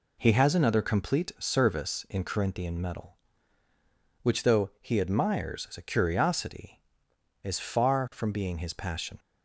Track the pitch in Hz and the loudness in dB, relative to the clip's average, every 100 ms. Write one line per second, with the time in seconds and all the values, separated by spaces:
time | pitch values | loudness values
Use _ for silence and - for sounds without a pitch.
0 | _ _ 117 110 143 175 127 110 - 107 | _ _ 2 6 4 4 4 2 2 -2
1 | - 143 180 - - - 123 82 67 - | 0 -2 -2 -8 -2 2 2 2 -6 -8
2 | - 98 92 107 98 92 87 85 90 85 | -6 -4 -2 0 -2 -2 -6 -4 -4 -6
3 | - _ _ _ _ _ _ _ _ _ | -12 _ _ _ _ _ _ _ _ _
4 | _ _ 123 113 127 110 98 _ - 113 | _ _ 0 2 4 4 2 _ -2 0
5 | 90 101 190 170 78 - - - - - | 2 2 2 -2 -4 -8 -12 -14 -4 0
6 | 87 90 160 170 - - - _ _ _ | 2 2 2 0 -6 -12 -16 _ _ _
7 | _ _ _ _ 98 - - 120 127 135 | _ _ _ _ -6 -6 -2 2 2 2
8 | 127 - 110 104 95 85 85 - 92 82 | -2 -4 -4 -2 -2 -2 -6 -6 -4 -4
9 | - - _ _ | -8 -12 _ _